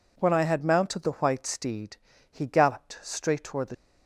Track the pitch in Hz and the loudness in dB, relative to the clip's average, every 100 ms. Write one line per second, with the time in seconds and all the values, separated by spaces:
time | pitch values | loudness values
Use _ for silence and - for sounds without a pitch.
0 | _ _ 180 165 160 156 156 165 190 185 | _ _ 2 2 2 0 2 2 2 -2
1 | 160 - 143 135 - - 131 107 107 - | -4 0 0 0 -6 -6 -6 -8 -10 -16
2 | _ _ _ - 139 160 143 - _ - | _ _ _ -10 0 4 4 2 _ -16
3 | - - - 151 - 139 127 156 _ _ | -12 -6 -2 -4 -4 -8 -8 -10 _ _